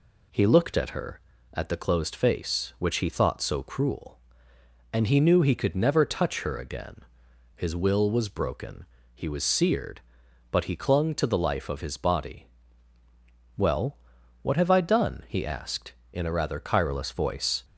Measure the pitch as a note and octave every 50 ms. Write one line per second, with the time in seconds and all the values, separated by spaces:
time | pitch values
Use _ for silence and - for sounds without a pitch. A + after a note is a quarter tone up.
0 | _ _ _ _ _ _ - - G2+ G#2 B2+ E3+ E3+ - - - C2 - - -
1 | - - - - _ _ _ _ _ _ - - E2+ - E2+ - - - F2 E2+
2 | D#2 - - - - B2 F2+ - - - - - - - - _ F2+ F2 - -
3 | - D#2+ - - G#2 E2 - - - - D#2 C#2 C2+ - - - C#3 C#3 E2+ -
4 | - - - _ _ _ - _ _ - - - _ _ _ _ _ _ - A2+
5 | A2 G2 C#3 C#3+ D3 E3 F3 F3+ D#3 C#3 B2 - - F#2+ E2 F#2 G#2+ C3 D3 D#3+
6 | D3+ - - - F2+ - - - - - C2 A#1+ B1 - - A1+ G#1 - - -
7 | - - - - - - - _ _ _ _ - F#2 E2 E2 F2 F#2 G2 G2 G#2
8 | G#2 G#2 G#2+ A#2+ A2+ F#2+ - - D2+ C2 B1+ - - A1 G1+ G1+ E2+ _ - -
9 | _ _ _ - - D#2 D2 C#2+ - - - - E3+ F#3 A#2+ C2+ G#1 G1+ - -
10 | _ _ _ - _ _ _ _ _ _ - F2+ - - F2 - - - C3+ C#3+
11 | D#3 D#3+ D3+ - - - G#2+ F2+ E2+ D2+ C#2+ C2+ - - D2+ C#2+ - D2 - -
12 | - F2+ F2 D#2 C#2+ B1+ - - - _ _ _ _ _ _ _ _ _ _ _
13 | _ _ _ _ _ _ _ _ _ _ _ - G2 E2+ C#2+ D2 G#2 C#3+ - _
14 | _ - - _ _ _ _ _ - B2+ C3+ D#3 F3+ E3+ F#3 F#3 F3 E3+ G#3+ A#3+
15 | G#3+ E2+ C2 C2+ - - - G2 - - D2 - - - - - - - - _
16 | _ _ - F2 E2+ E2 E2+ E2 D#2 D2+ D2+ E2+ - - - G2+ E2+ C#2+ C#2 C#2
17 | C2+ - - - D#2 - G1+ - - - - - - _ _